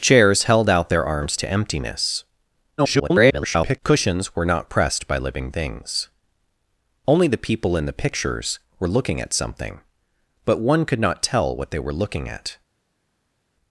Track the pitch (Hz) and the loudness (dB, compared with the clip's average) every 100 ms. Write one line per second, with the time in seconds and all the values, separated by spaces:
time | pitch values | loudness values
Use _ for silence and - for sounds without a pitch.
0 | - 131 101 101 - 113 104 90 82 85 | 8 8 8 4 2 4 4 2 2 0
1 | 73 76 73 - - 98 104 73 58 52 | 0 -4 -4 -6 -4 -4 -4 -6 -6 -6
2 | - - _ _ _ _ _ - 143 139 | -6 -6 _ _ _ _ _ -2 0 0
3 | - 165 120 - - 85 82 135 - 147 | 2 6 6 4 -2 0 0 -2 2 2
4 | - 90 92 - 87 85 - - 73 - | 2 -2 -4 -2 0 0 0 0 0 -2
5 | - 67 65 67 65 82 73 55 - - | -4 -4 -4 -6 -6 -6 -6 -8 -10 -10
6 | - _ _ _ _ _ _ _ _ _ | -10 _ _ _ _ _ _ _ _ _
7 | - 160 170 110 - 110 98 85 73 - | 2 2 4 0 -2 -2 0 0 -2 -4
8 | - - 67 57 - - _ _ 87 113 | -6 -4 -6 -6 -8 -10 _ _ -2 0
9 | - 65 - - - - 107 95 _ _ | -2 -6 -4 -6 -6 -8 -12 -12 _ _
10 | _ _ _ _ - 101 113 160 156 117 | _ _ _ _ -2 0 2 0 0 0
11 | 104 82 - 123 71 62 69 78 67 76 | 0 -2 -2 0 0 -4 -6 -6 -4 -4
12 | 104 78 62 55 - - _ _ _ _ | -4 -4 -8 -10 -14 -16 _ _ _ _
13 | _ _ _ _ _ _ _ | _ _ _ _ _ _ _